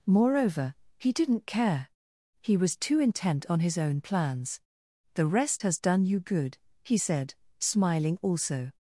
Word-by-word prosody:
Moreover, 200 - +3 0.2
he 255 - +1
didn't 250 -7 +1
care. 200 - 0 0.5
He 210 -4 +3
was 180 -3 +2
too 295 - +1
intent 190 - +1
on 170 -1 +2
his 170 +1 0
own 145 -3 -1
plans. 145 -8 -3 0.5
"The 165 - +1
rest 240 - +1
has 190 -5 +1
done 185 +1 +3
you 195 +1 +1
good," 160 -8 -3 0.3
he 235 -4 +2
said, 150 -8 -1 0.3
smiling 170 -6 +2
also. 145 -8 -1
180 Hz, 150 wpm, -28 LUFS, 155-215 Hz, 0.5 s, Moreover